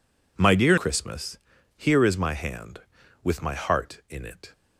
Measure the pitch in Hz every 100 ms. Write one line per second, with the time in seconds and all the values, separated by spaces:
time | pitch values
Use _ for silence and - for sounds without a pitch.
0 | _ _ _ - 98 95 135 185 78 -
1 | - 55 - - _ _ _ _ 151 147
2 | 113 92 82 71 71 60 55 - _ _
3 | _ _ 90 82 78 71 - 78 - -
4 | _ 71 57 - - _ _